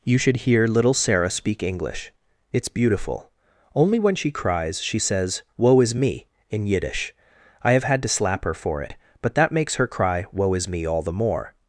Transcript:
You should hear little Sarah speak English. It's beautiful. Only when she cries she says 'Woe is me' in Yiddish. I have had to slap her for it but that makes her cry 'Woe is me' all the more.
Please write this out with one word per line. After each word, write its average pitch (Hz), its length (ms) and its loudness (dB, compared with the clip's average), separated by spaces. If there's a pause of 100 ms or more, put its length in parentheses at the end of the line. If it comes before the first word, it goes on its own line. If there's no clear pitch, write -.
You 123 140 2
should 127 200 2
hear 117 280 4
little 117 300 2
Sarah 92 340 2
speak - 320 -4
English. 87 500 -6 (420)
It's - 160 -2
beautiful. 101 640 -2 (440)
Only 196 240 4
when 202 160 2
she 147 160 -2
cries 85 480 -2
she - 180 -4
says 95 460 -2 (140)
'Woe 127 240 6
is 117 120 2
me' 123 340 -2 (220)
in 107 160 -4
Yiddish. 90 480 -2 (500)
I 120 100 4
have 131 100 2
had 131 200 0
to 110 120 -2
slap 95 300 -2
her 82 80 -2
for 78 280 -6
it 62 140 -12 (260)
but 120 140 -4
that 156 160 4
makes 160 240 -2
her 127 120 0
cry 90 440 -2
'Woe 95 220 0
is 92 160 -2
me' 85 160 -4
all 80 160 0
the 82 100 -4
more. 92 420 -4 (160)